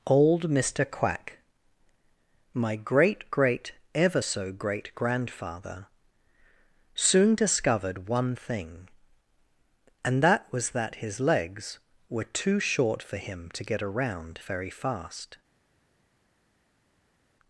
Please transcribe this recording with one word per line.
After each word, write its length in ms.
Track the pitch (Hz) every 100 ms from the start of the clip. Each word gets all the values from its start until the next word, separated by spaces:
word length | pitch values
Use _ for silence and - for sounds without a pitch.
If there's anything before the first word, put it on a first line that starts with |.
| -
"Old 420 | 139 151 170 165
Mister 340 | 139 - -
Quack, 540 | 139 - 107 - - - _ _ _ _ _ _ _ _ _ _ _
my 200 | 131 113
great 540 | 110 107 131 180 208 -
great 440 | - 131 123 - - _
ever 300 | 147 175 156
so 300 | - 107 95
great 420 | 98 107 104 -
grandfather, 960 | - 120 123 120 - 90 87 90 92 98 _ _ _ _ _ _ _ _ _ _
soon 400 | - - 190 208
discovered 760 | 220 208 - 139 110 95 95 95
one 280 | 120 127
thing, 540 | 123 - 113 80 85 92 - _ _ _ _ _ _ _ _ _ _
and 160 | 123 131
that 240 | 160 208 -
was 180 | 127 -
that 260 | 123 110
his 240 | - 110 101
legs 600 | 135 143 87 95 - - _ _ _
were 160 | 117
too 340 | 110 - 196 202
short 420 | - - 117 110
for 160 | - 98
him 320 | - 92 82
to 140 | -
get 180 | 104 107
around 580 | 104 104 131 90 82 80
very 240 | - 92 92
fast. 680 | - 135 110 82 - - - _ _ _ _ _ _ _ _ _ _ _ _ _ _ _ _ _ _ _ _